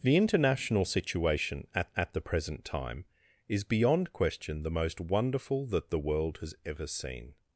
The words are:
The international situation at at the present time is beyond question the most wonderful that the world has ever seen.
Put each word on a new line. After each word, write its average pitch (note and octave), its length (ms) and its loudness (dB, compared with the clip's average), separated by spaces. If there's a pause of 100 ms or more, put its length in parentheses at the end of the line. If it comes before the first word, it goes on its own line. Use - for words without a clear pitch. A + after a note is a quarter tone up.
The C3+ 140 6
international C3+ 680 4
situation E2 880 0
at F2 220 -2
at F2+ 160 -2
the - 80 -2
present D#2 440 -4
time C2 420 -6 (420)
is G2+ 160 -2
beyond C3 480 2
question D#2 500 -2
the D#2+ 80 -2
most E2 300 -2
wonderful B2+ 680 -2
that F#2+ 240 -2
the E2 80 0
world D2+ 400 0
has D2+ 160 -8 (100)
ever D2+ 220 -6
seen. B1+ 480 -10 (220)